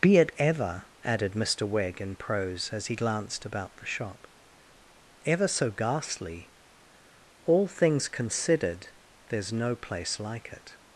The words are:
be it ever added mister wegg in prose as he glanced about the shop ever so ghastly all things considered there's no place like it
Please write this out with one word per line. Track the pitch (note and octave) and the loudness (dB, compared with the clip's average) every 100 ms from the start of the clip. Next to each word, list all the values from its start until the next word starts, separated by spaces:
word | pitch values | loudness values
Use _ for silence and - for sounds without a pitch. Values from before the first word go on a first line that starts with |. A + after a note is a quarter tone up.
be | F3+ G3 | 8 8
it | D#3 - | 6 2
ever | D3 D#3+ G2 F2+ - - | 0 2 -4 -6 -12 -8
added | - A2+ G2+ | -2 0 0
mister | G#2 A2 - G#2 | 0 -2 0 0
wegg | G#2+ F#2 F2+ | 0 -2 -4
in | G2 | -8
prose | F#2 - G#2+ F#2+ F2+ - | -8 -4 -2 -2 -4 -6
as | G#2+ - | -6 -6
he | |
glanced | A2+ A#2 G#2+ G#2 - G#2+ | -2 -2 -2 -4 -10 -8
about | G#2 F#2 - | -8 -8 -10
the | - | -10
shop | - G#2+ - - - - - - - - - - - | -8 -8 -10 -20 -20 -20 -20 -20 -20 -20 -20 -20 -6
ever | - E3+ G3 | 0 2 2
so | - B2 | 2 0
ghastly | G2 A2+ D3+ - - F2 E2+ - - - - - - - - - - | 0 0 0 -4 -8 -8 -10 -14 -20 -20 -20 -20 -20 -20 -20 -20 -6
all | - F3 G3 | 4 4 4
things | - E3 D3 - | 4 4 4 0
considered | - A#2 - - D#3+ F2+ F2 - - - - - | -4 -2 -2 2 2 2 -4 -14 -20 -20 -20 -6
there's | A2+ F#2+ | -6 -2
no | A2+ A#2+ | -2 -2
place | A#2+ - F2+ F2 - | -4 -6 -6 -6 -6
like | G#2 A2+ - | -6 -8 -12
it | - - - - | -18 -18 -20 -20